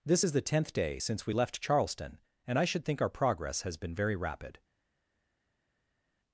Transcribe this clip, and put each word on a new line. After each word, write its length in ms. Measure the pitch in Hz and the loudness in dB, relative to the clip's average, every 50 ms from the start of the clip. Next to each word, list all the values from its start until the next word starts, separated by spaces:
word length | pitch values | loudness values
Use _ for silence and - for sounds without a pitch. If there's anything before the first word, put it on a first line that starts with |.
| _ | _
This 220 | 143 175 175 - | 2 4 4 4
is 80 | 175 | 2
the 100 | 143 135 | 2 0
tenth 300 | - - 147 156 160 - | 0 2 0 0 0 0
day 300 | - - 87 76 69 65 | 0 0 0 0 0 -4
since 260 | - - 113 101 - | -4 -4 -4 -2 -2
we 80 | - | 0
left 300 | 110 113 123 - - - | 2 2 0 0 -2 -8
Charleston, 580 | - - 147 143 107 90 - - 78 71 71 - _ _ _ _ _ | 0 2 2 2 2 0 -4 -8 -8 -10 -12 -16 _ _ _ _ _
and 140 | - 123 135 | -2 0 0
I 60 | - | 2
should 200 | 131 - 175 131 | 2 0 -2 -2
think 160 | - 147 - | -2 0 2
our 80 | 127 98 | 0 0
progress 520 | - - 143 127 107 80 80 71 - - | 2 2 2 2 2 0 -2 -4 -4 -4
has 160 | - 95 82 | -4 -4 -6
been 180 | - - 85 85 | -4 -6 -6 -2
very 220 | 98 104 107 104 | 0 0 0 0
rapid. 420 | 87 87 82 69 - 76 65 - - _ _ _ _ _ _ _ _ _ _ _ _ _ _ _ _ _ _ _ _ _ _ _ _ _ _ _ _ _ _ _ _ _ _ | 0 -2 -4 -4 -6 -10 -14 -14 -16 _ _ _ _ _ _ _ _ _ _ _ _ _ _ _ _ _ _ _ _ _ _ _ _ _ _ _ _ _ _ _ _ _ _